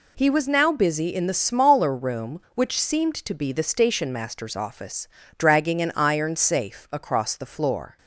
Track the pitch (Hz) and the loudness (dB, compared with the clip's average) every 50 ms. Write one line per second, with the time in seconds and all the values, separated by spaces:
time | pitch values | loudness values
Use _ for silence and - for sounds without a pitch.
0 | _ _ _ - 269 277 269 302 254 269 285 277 294 330 311 247 202 175 156 151 | _ _ _ 0 2 2 2 2 0 0 2 2 2 2 2 2 0 0 2 0
1 | 160 175 - 185 175 185 185 - - - 240 247 269 285 285 254 180 143 135 123 | -4 -2 -2 -2 -2 -2 -2 -2 -4 -2 0 4 6 6 6 6 4 0 0 -2
2 | 131 127 120 113 113 117 143 175 _ _ _ - 254 247 - - - - - 311 | -2 -4 -2 -4 -6 -8 -10 -12 _ _ _ -2 0 0 0 -4 -2 -2 0 0
3 | 320 320 302 - - - 185 151 147 135 127 156 160 - - - 233 240 220 - | 0 -2 -2 -4 -8 -8 -6 -4 -4 -2 -2 -2 -2 -2 2 2 2 2 2 -2
4 | 165 135 127 117 113 110 - - 113 110 - 98 107 101 - - 104 92 - - | -4 -4 -4 -6 -6 -8 -8 -10 -10 -8 -6 -6 -6 -6 -8 -14 -14 -12 -10 -12
5 | - _ _ - - - _ _ 160 156 151 156 151 165 165 170 170 165 - - | -12 _ _ -20 -20 -20 _ _ 4 6 6 6 4 0 0 0 -2 -2 0 2
6 | 147 147 151 151 151 160 165 156 - - 175 143 110 95 - - - _ - 151 | 2 2 2 0 -2 -2 -2 -2 0 0 0 0 -2 -4 -10 -16 -14 _ -10 -10
7 | - - 139 113 107 - - _ 135 - - - 156 139 117 87 67 - - _ | -4 -2 0 0 0 -2 -6 _ -10 -12 -6 -2 -2 -2 -2 -2 -6 -12 -18 _
8 | _ | _